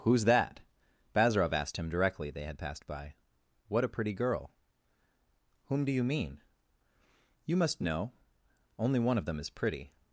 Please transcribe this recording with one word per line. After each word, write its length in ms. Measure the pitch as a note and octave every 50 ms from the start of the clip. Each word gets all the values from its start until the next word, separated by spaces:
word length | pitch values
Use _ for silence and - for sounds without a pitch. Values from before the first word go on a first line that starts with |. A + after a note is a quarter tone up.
| -
"Who's 220 | A2 B2 A#2+ G#2+
that?" 360 | G#2+ A#2+ A#2+ - - - - - _ _ _ _ _ _ _ _ _ _
Bazarov 400 | G#2 A2+ A#2+ A2 G#2 F2+ D#2 D#2
asked 240 | D2+ D2 - -
him 120 | - E2+ D#2+
directly 420 | D#2+ F2 F#2 F#2+ - - D#2 D2
they 120 | C#2+ D#2 D2
had 140 | D#2 D2+
passed 300 | - - D2 D2 - -
by. 260 | - D2+ C#2+ D2 D2 - _ _ _ _ _ _ _ _ _ _
"What 160 | _ G2+ A2+ B2+
a 60 | A#2
pretty 240 | - - G#2+ G#2+ G2+
girl!" 380 | G2 A#2+ B2+ A2 - C#2 - _ _ _ _ _ _ _ _ _ _ _ _ _ _ _ _ _ _ _ _ _ _ _
"Whom 200 | _ C#3 C#3+ C#3+
do 60 | C3+
you 120 | C3+ B2+ A#2+
mean?" 380 | B2+ D3 D#3 F#2+ C2+ C2+ - _ _ _ _ _ _ _ _ _ _ _ _ _ _ _ _ _ _ _ _ _
"You 100 | - E3+
must 240 | F#3 F3+ D#3 - _
know; 300 | F#2 E2 D#2 D#2+ G2 C3 - _ _ _ _ _ _ _ _ _ _ _ _ -
only 200 | A2 B2+ C#3 B2
one 180 | A#2 B2 B2
of 100 | A2 D#2+
them 140 | F2 D#2+ D2+
is 100 | D2+ -
pretty." 440 | _ - - A2 E2 C2+ C#2+ - _ _ _ _